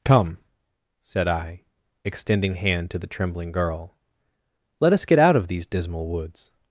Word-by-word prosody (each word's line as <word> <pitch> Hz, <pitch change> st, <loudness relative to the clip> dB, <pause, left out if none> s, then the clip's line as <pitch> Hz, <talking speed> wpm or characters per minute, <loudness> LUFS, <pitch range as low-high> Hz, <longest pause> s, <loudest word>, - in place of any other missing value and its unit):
"Come," 105 Hz, -11 st, +4 dB, 0.6 s
said 95 Hz, -2 st, -3 dB
I, 85 Hz, +1 st, -3 dB, 0.4 s
extending 100 Hz, -3 st, -1 dB
hand 90 Hz, -2 st, -1 dB
to 90 Hz, -, -5 dB
the 100 Hz, -, -10 dB
trembling 85 Hz, -3 st, -6 dB
girl, 85 Hz, 0 st, -4 dB, 0.8 s
"let 165 Hz, +4 st, +6 dB
us 200 Hz, -, +2 dB
get 165 Hz, -3 st, +6 dB
out 170 Hz, +4 st, +8 dB
of 105 Hz, -10 st, +2 dB
these 90 Hz, -1 st, -6 dB
dismal 85 Hz, -3 st, -5 dB
woods." 80 Hz, -1 st, -8 dB
90 Hz, 150 wpm, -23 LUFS, 85-100 Hz, 0.8 s, out